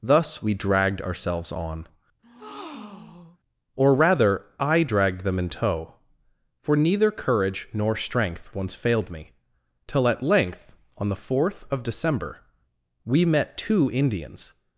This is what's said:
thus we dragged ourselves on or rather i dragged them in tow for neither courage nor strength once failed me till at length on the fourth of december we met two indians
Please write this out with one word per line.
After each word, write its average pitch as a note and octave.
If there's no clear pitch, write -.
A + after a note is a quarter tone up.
thus C#3+
we G#2+
dragged G2
ourselves F2
on D#2+
or C3+
rather C3
i D#3+
dragged G2
them F#2
in F2+
tow E2+
for D3+
neither G3
courage G2+
nor A2
strength -
once F#2+
failed A2+
me D#2
till B2+
at A#2
length C#3
on G2+
the G2
fourth D3
of C3
december A#2
we C#3+
met D#3
two F3+
indians G#2+